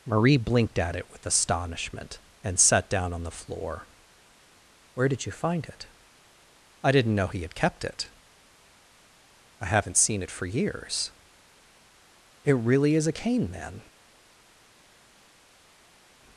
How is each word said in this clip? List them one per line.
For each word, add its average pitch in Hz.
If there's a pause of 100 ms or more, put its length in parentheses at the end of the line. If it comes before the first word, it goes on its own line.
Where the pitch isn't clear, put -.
Marie 120
blinked 117
at 87
it 90
with -
astonishment - (240)
and 92
sat -
down 90
on 87
the 80
floor. 87 (1040)
"Where 127
did 131
you 107
find 165
it? - (960)
I 139
didn't 113
know 98
he 92
had 82
kept -
it. - (1500)
I 113
haven't 98
seen 104
it -
for -
years." - (1300)
"It 143
really 135
is 156
a 156
cane, 214
then?" 92 (2500)